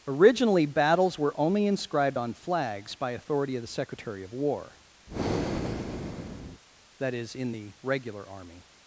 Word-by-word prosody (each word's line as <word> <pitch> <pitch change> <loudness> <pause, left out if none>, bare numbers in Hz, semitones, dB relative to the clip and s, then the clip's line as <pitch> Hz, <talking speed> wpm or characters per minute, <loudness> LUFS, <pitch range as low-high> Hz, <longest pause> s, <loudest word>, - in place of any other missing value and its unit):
Originally 190 - +7
battles 160 +4 +4
were 145 -1 +1
only 200 +8 +3
inscribed 150 -9 +1
on 120 -2 -2
flags 135 - -3
by 130 -3 -4
authority 140 +2 -2
of 120 - -7
the 115 - -10
secretary 95 - -7
of 95 - -15
war, 140 +3 -3 2.2
that 130 -2 -2
is, 115 -2 -7
in 130 -2 -4
the 105 -3 -10
regular 125 -6 -4
army. 90 -2 -17
135 Hz, 135 wpm, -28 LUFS, 115-155 Hz, 2.2 s, Originally